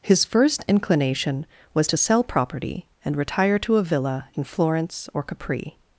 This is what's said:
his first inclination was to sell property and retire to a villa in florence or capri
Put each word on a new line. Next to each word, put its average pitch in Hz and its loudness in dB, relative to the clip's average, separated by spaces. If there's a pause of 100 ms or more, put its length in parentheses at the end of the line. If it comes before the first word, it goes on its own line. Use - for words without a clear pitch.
his 190 4
first 269 2
inclination 143 0 (300)
was 156 2
to 160 0
sell 220 2
property - -4 (160)
and 147 -4
retire 190 0
to 220 2
a 208 2
villa 135 -2
in 147 -4
florence 160 -2
or 143 -2
capri - -8 (200)